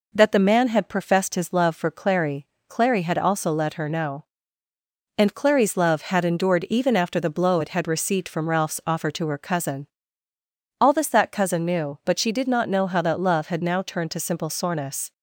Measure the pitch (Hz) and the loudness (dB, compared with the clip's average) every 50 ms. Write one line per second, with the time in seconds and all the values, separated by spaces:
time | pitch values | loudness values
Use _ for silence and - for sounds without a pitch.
0 | _ _ _ 208 214 214 - 208 190 190 214 240 254 247 220 220 185 _ - 196 | _ _ _ 4 4 6 6 4 4 6 4 4 2 2 0 0 -2 _ -6 -6
1 | - - 190 190 190 - - 180 170 - - 175 175 170 165 - - 165 _ - | 0 2 2 2 2 0 -4 -4 -4 -2 0 2 2 2 0 0 -4 -4 _ -2
2 | - 202 190 180 160 147 143 139 - _ _ _ _ _ - - 233 254 247 196 | -2 0 2 2 0 -2 -4 -6 -10 _ _ _ _ _ -2 0 0 2 2 0
3 | 165 170 175 160 160 180 202 - - 175 156 156 156 151 - - 156 147 165 165 | 0 0 -2 0 2 0 0 0 -2 -2 -2 0 -2 -4 -4 -4 -6 -4 -4 -4
4 | 160 147 139 147 _ _ _ _ _ _ _ _ _ _ _ _ _ _ _ _ | -4 -4 -6 -10 _ _ _ _ _ _ _ _ _ _ _ _ _ _ _ _
5 | _ _ _ - 208 202 - - - 285 294 277 220 190 - 185 175 165 160 151 | _ _ _ 2 2 2 0 0 0 2 4 4 2 2 2 0 2 2 2 0
6 | - - 196 180 170 170 170 165 190 190 185 170 - - 220 240 254 277 233 185 | -2 -2 -2 0 0 0 0 0 2 2 2 0 0 -2 -2 0 0 2 2 2
7 | 175 - - 180 156 160 151 - 180 180 185 165 151 - - 185 170 170 160 156 | 0 0 -2 -2 -2 -2 -2 0 0 2 2 0 -2 -2 -4 -4 -2 -2 -4 -4
8 | - - 196 190 175 - - 170 156 165 160 160 156 156 - - _ - 160 165 | -2 -2 -2 -4 -4 -6 -6 -6 -2 0 0 0 0 -2 -4 -6 _ -4 -4 -2
9 | - 156 - - 175 151 147 139 - - 190 175 - 156 139 135 143 _ _ _ | -2 -6 -4 -4 -4 -4 -4 -6 -4 -4 -4 -4 -2 -4 -6 -8 -10 _ _ _
10 | _ _ _ _ _ _ _ _ _ _ _ _ _ _ _ _ 240 277 294 320 | _ _ _ _ _ _ _ _ _ _ _ _ _ _ _ _ 4 4 4 2
11 | 294 - - 220 196 - - - 196 180 180 165 165 170 180 170 151 143 143 - | 0 2 4 2 2 2 0 -2 0 0 0 -2 0 0 0 0 -2 -4 -6 -6
12 | _ - 180 - - 226 202 247 269 262 247 240 226 - 190 190 190 185 185 180 | _ -2 -2 0 0 -2 0 0 0 0 0 0 0 0 0 0 0 0 0 0
13 | 165 170 156 107 180 185 170 156 156 - 185 160 175 170 175 185 185 - - 185 | 0 0 0 0 2 2 2 0 0 -4 -4 -2 -2 -2 -2 -2 -4 -4 -6 -6
14 | 165 160 - 170 - - 175 170 180 160 - - - 175 175 156 139 135 - - | -6 -4 -6 -8 -4 -4 -4 -4 -4 -6 -6 -4 -4 -2 -2 -2 -4 -6 -8 -8
15 | - - _ _ | -10 -10 _ _